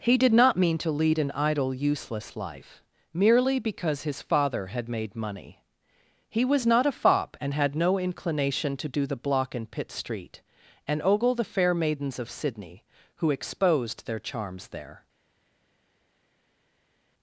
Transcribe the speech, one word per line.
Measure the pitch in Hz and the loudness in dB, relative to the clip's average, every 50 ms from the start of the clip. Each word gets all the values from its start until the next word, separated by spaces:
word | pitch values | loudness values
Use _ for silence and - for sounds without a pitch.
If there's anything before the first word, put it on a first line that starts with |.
| - | 4
He | 233 254 | 4 4
did | 233 262 247 220 | 6 6 6 6
not | 226 247 262 - | 6 6 6 4
mean | 180 185 170 160 156 | 4 2 2 2 0
to | - 165 | -2 -2
lead | 147 147 160 160 156 156 | 0 2 2 2 4 2
an | 147 139 | 0 -2
idle | - - 147 151 156 147 135 131 131 | -2 -2 0 0 2 0 0 -2 -2
useless | 127 139 147 147 - - - 117 107 - - - | 0 0 0 0 -2 -4 -6 -8 -8 -8 -8 -8
life, | 110 101 85 73 69 - - - - _ _ _ _ _ _ | -8 -8 -6 -8 -12 -16 -20 -20 -20 _ _ _ _ _ _
merely | - 165 196 214 233 247 254 269 269 262 | -2 2 4 6 6 6 4 2 0 0
because | 214 226 202 - - 160 147 139 | -2 -4 -6 -2 -2 -2 -2 -2
his | - 151 139 - | -2 -6 -6 -6
father | - _ 170 147 143 139 131 107 95 | -2 _ 2 2 2 2 0 -4 -6
had | 92 101 123 117 117 | -4 -4 -6 -4 -4
made | 120 113 110 104 - | -4 -4 -4 -4 -6
money. | 113 110 107 101 95 67 71 90 _ _ _ _ _ _ _ _ _ _ _ _ _ _ _ | -6 -6 -6 -6 -8 -12 -16 -20 _ _ _ _ _ _ _ _ _ _ _ _ _ _ _
He | - 220 254 | -2 -2 2
was | 254 285 277 233 | 2 2 2 4
not | 233 233 240 262 | 4 4 4 2
a | 294 | 2
fop, | - - - 208 147 110 82 - - - | -2 4 4 4 4 4 0 -4 -10 -8
and | 135 139 | -6 -4
had | 139 151 143 143 139 | -2 0 -2 0 0
no | 156 170 180 190 190 | 0 2 2 2 0
inclination | 180 180 180 - - 175 151 147 139 139 135 - - 143 139 | -2 -4 -6 -4 -4 -4 -2 0 -2 -2 -2 -2 -4 -4 -4
to | - - | -4 -8
do | 139 - 147 139 | -4 -2 -2 -2
the | 135 143 | -2 -4
block | 123 - 143 139 131 131 - - | -4 -2 0 0 0 0 -2 -6
in | 123 113 | -8 -8
Pitt | - - 147 143 - | -6 -6 -8 -8 -6
Street, | - - - - 117 101 87 - - - _ _ _ _ _ - _ _ _ | -8 -12 -8 -6 -6 -8 -8 -12 -18 -20 _ _ _ _ _ -20 _ _ _
and | - 151 156 | -4 -4 0
ogle | - 185 202 208 233 247 254 | 2 2 2 4 2 0 0
the | 233 | 0
fair | 214 - - 196 180 180 175 | -4 -2 0 2 2 2 2
maidens | 170 165 156 156 135 143 139 127 | 2 0 0 0 -2 -4 -4 -4
of | - 120 - | -4 -8 -8
Sydney | - - - 143 113 110 95 85 87 98 _ _ _ _ _ _ _ | -6 -4 -4 -4 -4 -4 -12 -12 -14 -18 _ _ _ _ _ _ _
who | _ 170 156 | _ 0 0
exposed | 139 - - - - _ 185 180 165 139 120 113 - - - | 0 0 -4 -12 -2 _ 2 4 4 2 0 -4 -6 -10 -6
their | - 113 110 | -6 -6 -6
charms | - - - 120 104 95 92 90 - - | -6 -6 -6 -4 -6 -6 -8 -10 -12 -12
there. | - 80 71 69 78 - _ _ _ _ _ _ _ _ _ _ _ _ _ _ _ _ _ _ _ _ _ _ _ _ _ _ _ _ _ _ _ _ _ _ _ _ _ _ _ _ _ _ _ _ | -12 -12 -12 -12 -18 -20 _ _ _ _ _ _ _ _ _ _ _ _ _ _ _ _ _ _ _ _ _ _ _ _ _ _ _ _ _ _ _ _ _ _ _ _ _ _ _ _ _ _ _ _